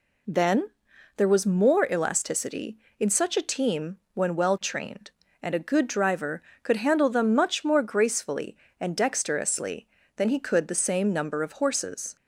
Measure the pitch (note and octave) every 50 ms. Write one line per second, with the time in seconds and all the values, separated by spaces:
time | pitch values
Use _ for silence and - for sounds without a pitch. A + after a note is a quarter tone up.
0 | _ _ _ _ _ G#3+ D#3+ F3+ F3 F3 F#3 C4+ G4 G#4+ _ _ _ _ _ -
1 | - _ _ - G3+ F#3+ G3+ G3 F#3+ G#3 F3+ F3+ G3+ B3+ D#4+ G4+ F#4+ - - E3+
2 | D#3+ - F#3+ - - - - - - - - - - G#3+ A3 _ _ _ _ _
3 | A3 G3+ - - E4+ F4+ - F#4 E4+ - - - C4+ B3 F3 D3+ D#3 E3 F#3+ _
4 | _ _ _ - F#3 F3+ E3+ E3 F3 F#3 G3 F#3+ - - - - - - - -
5 | - - _ _ _ _ _ _ - F3+ F3 E3+ E3 - C#4 D#4 C4+ B3 - G3+
6 | G3 F#3+ F#3 D#3+ D3+ D3 D#3 E3+ _ - - _ _ - A3+ G#3 A3 C#4+ D#4+ D4+
7 | D4 B3+ A#3 A#3+ A3+ A3 A3 C4 F4 F#4+ - - - D4+ D4+ D4 A#3+ G#3 - G#3
8 | A3 A#3 - - - - C#3+ - - - - _ _ _ _ _ F3+ F3+ E3+ D#3+
9 | G#3+ C4 - - - - D3+ - - - - - - F#2+ E2+ D#2+ - _ _ _
10 | _ _ _ - G3 A3 C4+ C#4 - - G#3 E3+ D#3+ - F3 - - - F#3 F#3
11 | G3 G#3 F#3 D#3 D3+ D3+ D3 D3+ D#3 D#3 - - C#4+ C#4 - - - F#2 - -
12 | - - - _ _